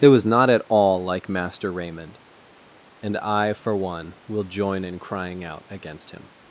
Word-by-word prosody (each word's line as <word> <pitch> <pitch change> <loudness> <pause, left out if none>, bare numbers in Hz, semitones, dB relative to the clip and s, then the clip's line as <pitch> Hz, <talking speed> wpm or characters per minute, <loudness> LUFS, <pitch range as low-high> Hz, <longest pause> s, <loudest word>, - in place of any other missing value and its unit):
It 145 - +11
was 130 -6 +8
not 120 +4 +5
at 115 -3 +5
all 95 -4 +4
like 90 +1 -4
Master 90 0 -4
Raymond; 85 -3 -10 0.9
and 105 0 -3
I, 105 0 0
for 105 0 -3
one, 90 -2 -7
will 105 -1 -4
join 95 0 -3
in 90 -1 -9
crying 90 -1 -8
out 80 -3 -12
against - - -14
him." - - -19
95 Hz, 175 wpm, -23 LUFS, 90-105 Hz, 0.9 s, It